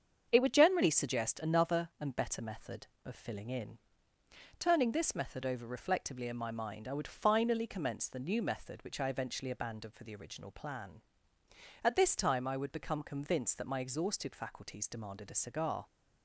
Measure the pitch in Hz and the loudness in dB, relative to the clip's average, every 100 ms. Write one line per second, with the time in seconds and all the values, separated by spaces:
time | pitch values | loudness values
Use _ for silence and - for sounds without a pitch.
0 | _ _ _ 247 254 285 330 370 185 - | _ _ _ 6 8 8 8 8 4 4
1 | 135 127 113 - 160 165 165 170 170 _ | 0 0 0 -2 2 4 4 2 0 _
2 | 147 127 120 - 110 104 - 104 - _ | -4 -2 -2 -4 -6 -8 -10 -10 -12 _
3 | - - - 104 110 127 107 110 _ _ | -14 -10 -6 -6 -4 -4 -6 -12 _ _
4 | _ _ _ - - - 349 339 240 269 | _ _ _ -20 -20 -2 4 6 4 2
5 | - 175 131 131 131 127 117 123 - 185 | 0 -2 -4 -2 -2 -4 -4 -6 0 0
6 | - 123 120 120 117 113 110 104 110 143 | 0 -6 -6 -4 -4 -4 -6 -6 -6 -6
7 | 143 - 208 220 233 226 226 190 135 101 | -6 2 4 4 4 0 -2 -2 -2 -2
8 | - - 143 226 165 107 - - - - | -6 -6 -2 0 0 -4 -8 -12 -10 -4
9 | 135 135 127 - 135 123 117 110 110 - | -2 -2 -4 -4 -6 -4 -6 -6 -10 -12
10 | 110 104 - - 98 - 147 131 98 82 | -12 -12 -12 -12 -12 -10 -8 -8 -10 -16
11 | _ _ _ _ _ - - - 233 247 | _ _ _ _ _ -20 -20 0 2 4
12 | 381 - 180 127 131 135 139 151 - 147 | 4 4 2 4 0 -2 -2 -6 -2 -2
13 | 143 143 143 165 117 - - 131 131 131 | -2 -6 0 2 2 -4 -4 -2 -2 -2
14 | 185 - 139 - 113 - 104 107 - 117 | -2 -2 -6 -6 -10 -10 -14 -8 -8 -6
15 | 107 101 98 98 - 151 160 101 - _ | -6 -8 -8 -6 -4 -2 -2 -2 -6 _
16 | _ _ | _ _